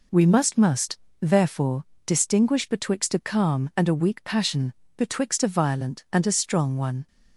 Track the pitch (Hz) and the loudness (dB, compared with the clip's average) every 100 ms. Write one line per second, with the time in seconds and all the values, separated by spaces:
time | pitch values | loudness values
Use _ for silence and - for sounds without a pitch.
0 | _ 180 170 220 277 - 202 131 - - | _ 4 6 4 2 2 2 2 -6 -10
1 | - _ 165 196 180 - 139 131 - - | -18 _ 2 2 2 0 -4 -4 -8 -18
2 | - 165 - 208 226 277 - 220 - 190 | -4 -2 0 2 2 0 -2 -6 -4 -4
3 | - 185 - 214 180 139 135 - 170 156 | -2 -4 -2 0 0 0 -2 0 0 2
4 | 175 220 - 220 190 143 131 - - - | 0 -2 -4 -2 -2 -2 -4 -8 -20 -8
5 | 240 - 262 - 233 180 147 135 131 - | -6 -4 -4 -2 -2 0 0 -2 -6 -10
6 | _ 185 175 - - 180 139 131 135 127 | _ -2 0 -2 -2 0 0 -2 -4 -6
7 | 143 _ _ | -10 _ _